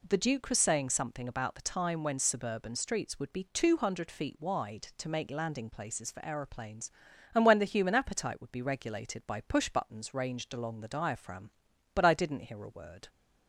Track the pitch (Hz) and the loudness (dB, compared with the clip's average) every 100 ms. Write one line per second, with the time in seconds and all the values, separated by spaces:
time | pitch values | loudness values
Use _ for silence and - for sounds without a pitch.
0 | - 196 233 269 - 247 - 151 135 - | 2 2 4 0 0 2 4 4 2 -2
1 | 123 - 123 131 127 - - 185 175 165 | -2 -6 -6 -2 -4 -4 -6 -2 0 0
2 | 151 135 - 123 120 113 110 120 - 226 | -2 0 0 0 -4 -4 -6 -6 -2 -2
3 | - - 143 190 185 - 339 330 214 175 | -2 -6 -6 -6 -6 2 4 6 2 0
4 | 170 - 143 - 160 185 104 107 - - | -6 -4 -6 -4 -4 -2 -4 -8 -14 -10
5 | 160 156 - 143 160 139 110 - 107 - | -4 -4 -4 -4 -4 -4 -8 -10 -8 -8
6 | 113 - - 151 139 - 110 110 - _ | -8 -10 -6 -6 -6 -10 -10 -10 -12 _
7 | - - - 233 226 208 202 214 185 233 | -20 -20 0 6 8 8 6 4 4 2
8 | 262 208 127 - 117 123 127 135 117 107 | 0 -4 -4 -6 -8 -4 -2 -2 -4 -8
9 | 110 113 - 107 - 294 - - - 107 | -8 -10 -8 -8 0 0 2 -2 -4 -12
10 | 110 135 127 123 - 123 117 113 110 143 | -6 -4 -4 -4 -6 -6 -6 -6 -6 -4
11 | 165 123 - 92 - _ _ _ _ - | -2 -4 -8 -12 -14 _ _ _ _ 8
12 | 175 165 165 139 - 104 104 - 80 90 | 8 8 2 -2 -8 -10 -10 -12 -14 -14
13 | - _ _ _ | -20 _ _ _